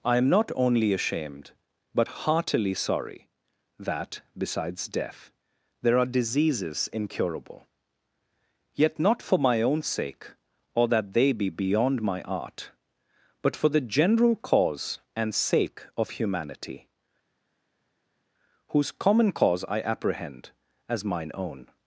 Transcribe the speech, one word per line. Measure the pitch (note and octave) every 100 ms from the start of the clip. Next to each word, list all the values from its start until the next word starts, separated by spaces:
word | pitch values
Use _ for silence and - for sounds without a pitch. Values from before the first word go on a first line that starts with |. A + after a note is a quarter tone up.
I | A#2+ B2
am | C3
not | F#3 A3
only | - B2+ A#2 A2
ashamed | F#2+ - F2+ D2+ C#2+ - _ _ _ _
but | A#2+ A2+
heartily | - - D#3+ E3 C3 G2+
sorry, | F#2+ - E2 A#1 G1+ _ _ _ _ _ _
that, | G2 D2+ D2+ - _ F#2
besides | F#2 G2 E2+ F2+ -
death, | F#2 C2 - - _ _ _ _ _
there | A#2+ B2
are |
diseases | B2+ B2 A2+ B2+ D#3+ B2 F2 D2+ -
incurable; | A2 G#2 - F#2 D#2 C2 - _ _ _ _ _ _ _ _ _ _ _
yet | - D#3 D#3
not | F3 A#3+
for | - F3
my | C3+ A#2
own | A#2 D#3
sake | - - C#2+ - - - _ _ _
or | - A#2+
that | A#2 G2+
they | A2+ C#3
be | A#2 G2
beyond | E2+ F#2+ G#2 B2+ C3
my | G#2+ F#2
art, | - F#2+ B1+ - - _ _ _ _ _ _ _
but | C3+ -
for | D#3
the | D3
general | A#2+ A#2 F3 A3+ A#3 A3+
cause | - A#2 F2 D2 - - _ -
and | A2
sake | - - D#3+ F2+ - - -
of | A2
humanity, | - G#2+ F#2 D2+ C2+ - C2+ _ _ _ _ _ _ _ _ _ _ _ _ _ _ _ _ _ _ _
whose | D3 C#3+
common | - G3 A3 A3
cause | - G#2 F2+ F#2+
I | G#2+
apprehend | - A2+ G#2 E2+ E2 C2 - _ _ _ -
as | A#2
mine | G2+ E2+ D#2+
own. | - F2+ C2+ B1 _